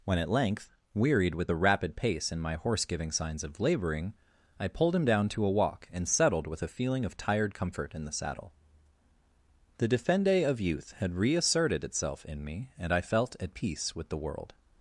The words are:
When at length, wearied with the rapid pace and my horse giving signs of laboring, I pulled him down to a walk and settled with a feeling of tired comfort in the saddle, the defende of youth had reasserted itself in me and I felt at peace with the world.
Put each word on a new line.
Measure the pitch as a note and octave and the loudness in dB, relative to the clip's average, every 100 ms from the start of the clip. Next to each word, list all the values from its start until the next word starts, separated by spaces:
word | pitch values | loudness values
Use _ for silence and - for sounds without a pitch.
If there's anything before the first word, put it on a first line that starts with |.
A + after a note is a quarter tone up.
When | - F2+ | 2 0
at | D#2+ | 2
length, | A#2 C#3+ G#3 - _ _ | 2 2 0 -6 _ _
wearied | G#2 C3 B2+ F2+ | 0 4 4 4
with | D#2+ F2 | 2 0
the | E2 | 4
rapid | F#2+ G2+ F2 - | 4 4 0 -2
pace | A#2+ D#2 - | -2 -2 -4
and | E2 | -4
my | D#2+ | -2
horse | D#2+ A#2 A2 | -2 -2 -2
giving | - E2+ D#2+ | -2 -4 -2
signs | - D#2+ D#2 | -2 -4 -4
of | D#2 D2 | -8 -2
laboring, | B2 E3+ F2 D#2 F2+ - _ _ _ - | 0 0 0 -2 -4 -10 _ _ _ -8
I | G2 | -6
pulled | - E3+ | 0 2
him | F3+ | 4
down | C3+ G#2 G#2 | 4 4 2
to | - | 2
a | G2+ | 2
walk | G2+ F2 - - | 4 2 0 -10
and | F2 F2 | -6 0
settled | - D#3+ E2 D#2 | 4 4 2 -2
with | D#2+ | -6
a | E2+ | -6
feeling | - B2+ C3 | -2 -2 0
of | G2+ - | -2 -4
tired | - G#2 G#2+ | 0 2 0
comfort | - F2+ - D2 | -2 -4 -4 -8
in | E2 | -8
the | D2 | -8
saddle, | - D2 A#1+ - _ _ _ _ _ _ _ _ _ _ _ _ - | -6 -6 -8 -14 _ _ _ _ _ _ _ _ _ _ _ _ -4
the | A#2 | 0
defende | A#2+ - F#3 F#3+ F#3 | 2 2 2 4 4
of | C#3+ B2 | 2 0
youth | F#2 C#2+ - - | 0 -2 -6 -4
had | F#2 | -4
reasserted | F2 A2+ E3+ - E3 D#3+ D#2 | 2 2 2 2 2 2 0
itself | C2+ - D#2 - | -2 -4 -4 -6
in | - D2+ | -10 -8
me | D2 E2 C3 - | -8 -8 -10 -8
and | E2+ | 0
I | F2 | 0
felt | - A2+ B2 - | 2 0 0 -6
at | F#2 | -10
peace | - G#2 D2+ - | -4 -6 -4 -8
with | E2+ D2+ | -8 -6
the | D#2 | -6
world. | D2+ - - - _ _ | -6 -8 -12 -18 _ _